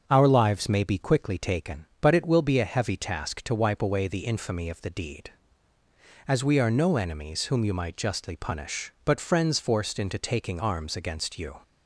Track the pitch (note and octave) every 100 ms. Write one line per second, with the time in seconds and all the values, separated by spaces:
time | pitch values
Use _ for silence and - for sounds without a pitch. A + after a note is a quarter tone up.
0 | _ C3+ C#3 C3 G#2+ G2+ - G2+ G2+ G2
1 | - D#3 - F#2 - F2 - D#2 - _
2 | D3 E3 E3+ E3 C#3+ C3 G#2+ C3 A2+ F#2+
3 | - E2 D2 - - A2 A2 G#2 G#2 G2
4 | F#2+ F#2+ A#2+ A2 - F2+ E2 E2 - -
5 | D#2 - - _ _ _ _ _ _ _
6 | - - - C3 C#3 D3 A#2 A#2+ F3 C#3+
7 | F2+ D2+ D2+ D#2+ - B2+ G#2 F#2 E2+ -
8 | A2 - - E2+ - D#2+ - - - _
9 | - C#3+ - E3+ D#3+ D3+ - A2 G#2+ -
10 | G2 G2+ - A#2 - F2 A2 E2+ D#2 -
11 | E2+ D#2 - - D2+ - _ _